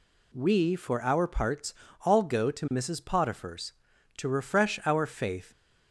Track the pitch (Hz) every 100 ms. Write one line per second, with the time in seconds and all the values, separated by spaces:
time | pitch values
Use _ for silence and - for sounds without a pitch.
0 | _ _ _ 127 156 208 165 180 - 120
1 | 123 151 170 - 110 143 - - - -
2 | 175 214 175 113 117 - 147 127 127 165
3 | - 185 160 98 90 85 - _ _ _
4 | _ - 135 135 - 196 208 - 156 156
5 | 151 - 104 92 - _ _ _ _